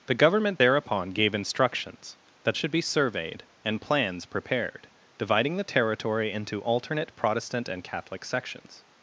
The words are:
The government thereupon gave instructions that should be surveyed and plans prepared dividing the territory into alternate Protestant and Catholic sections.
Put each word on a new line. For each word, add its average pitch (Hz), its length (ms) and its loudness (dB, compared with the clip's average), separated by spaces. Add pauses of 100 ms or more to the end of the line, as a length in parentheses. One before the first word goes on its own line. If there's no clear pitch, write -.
The 127 80 0
government 180 460 4
thereupon 123 500 4
gave 107 260 2
instructions - 800 -2 (280)
that - 120 2
should 156 140 -4
be 165 100 0
surveyed 104 640 -2 (200)
and 110 160 -2
plans 101 440 0
prepared - 640 -4 (300)
dividing 117 380 2
the 196 80 -4
territory 110 680 0
into 104 300 -4
alternate 120 560 -2
Protestant 117 500 -2
and 90 160 -6
Catholic - 400 -10
sections. - 600 -10 (180)